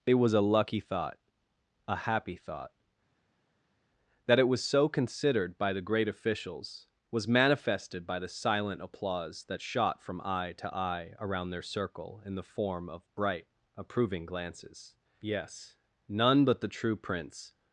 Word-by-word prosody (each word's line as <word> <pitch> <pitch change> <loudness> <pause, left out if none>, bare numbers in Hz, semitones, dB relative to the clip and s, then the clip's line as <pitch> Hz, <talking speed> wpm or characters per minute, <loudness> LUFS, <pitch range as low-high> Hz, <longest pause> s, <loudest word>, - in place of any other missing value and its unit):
It 125 - +7
was 120 -3 +5
a 105 - +7
lucky 105 +1 +4
thought, - - -4 0.7
a - - 0
happy 110 -5 -2
thought. - - -11 1.5
That 120 +1 +8
it 130 - +8
was 125 -1 +2
so 140 +2 +5
considered 125 -8 +1
by 100 -1 +1
the 95 - -3
great 110 +3 +2
officials 110 +1 -5 0.2
was 115 -2 -1
manifested 125 -8 +4
by 90 +1 -3
the 90 - -7
silent 95 +1 -1
applause 90 -3 -6
that - - -5
shot - - 0
from 90 -1 -9
eye 90 -3 -2
to - - -8
eye 90 -3 -3
around 95 -4 -3
their 90 -1 -6
circle 110 - -7
in 100 -1 -7
the 95 - -6
form 90 -4 -4
of 85 +1 -14
bright 100 -5 -1 0.3
approving 100 -9 -2
glances. 85 -8 -10 0.3
Yes, 105 -1 -6 0.3
none 125 +7 +6
but 125 -2 +4
the 110 - -2
true 110 +2 -1
prince - - -7
100 Hz, 150 wpm, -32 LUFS, 90-115 Hz, 1.5 s, That